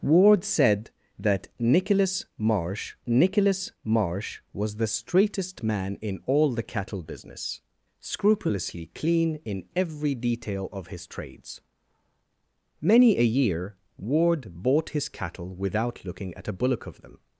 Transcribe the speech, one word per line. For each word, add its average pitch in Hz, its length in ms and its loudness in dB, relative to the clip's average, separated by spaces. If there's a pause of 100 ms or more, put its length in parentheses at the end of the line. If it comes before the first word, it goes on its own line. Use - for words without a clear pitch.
Ward 185 420 6
said 110 460 2 (300)
that 101 300 0 (100)
Nicholas 185 640 2 (100)
Marsh 104 600 -2 (120)
Nicholas 190 760 2
Marsh 104 600 0 (100)
was 104 260 -4
the 110 100 0
straightest - 760 -2
man 101 400 -2
in 98 240 -4
all 143 260 2
the 113 120 -2
cattle 98 400 -6
business, - 580 -12 (380)
scrupulously 107 960 -2
clean 165 500 0
in 98 200 -4 (100)
every 151 400 -2
detail 113 560 -2
of 95 160 -8
his - 180 -10
trades. - 560 -12 (1200)
Many 226 360 6
a 120 60 4
year 107 540 0 (180)
Ward 139 600 0
bought 131 340 0
his - 180 -4
cattle 90 460 -6
without 98 500 -2
looking 92 300 -6
at - 140 -8
a 104 60 -4
bullock 123 340 -2
of - 140 -12
them. 64 180 -20 (200)